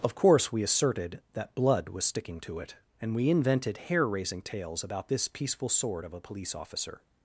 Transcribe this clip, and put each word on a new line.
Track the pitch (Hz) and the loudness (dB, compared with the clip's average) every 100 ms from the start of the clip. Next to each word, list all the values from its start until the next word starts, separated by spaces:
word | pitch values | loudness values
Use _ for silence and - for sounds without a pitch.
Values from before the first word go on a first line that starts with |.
Of | - | 0
course | - 196 151 - | 4 8 8 6
we | 113 | -2
asserted | 101 - 139 107 87 - _ | 2 2 2 0 -6 -8 _
that | 110 107 | -8 -6
blood | - 131 110 85 | 2 4 4 0
was | 92 | -4
sticking | - - - 82 | -4 -4 -6 -10
to | - 82 | -8 -8
it | 80 - _ _ | -10 -16 _ _
and | 113 | -4
we | 113 131 | 2 4
invented | 170 131 131 120 101 | 4 4 2 0 -6
hair | - 175 127 | -2 0 2
raising | 98 92 90 | 0 -4 -8
tales | - 110 85 82 | -8 -8 -6 -8
about | 95 98 - | -6 -8 -2
this | 131 - | -2 -2
peaceful | - 139 - 127 | -4 -6 -4 0
sword | - 123 87 | 0 0 -4
of | 85 | -6
a | 87 | -12
police | - 101 92 | -10 -8 -6
officer. | - 78 - - - _ _ | -8 -8 -8 -8 -12 _ _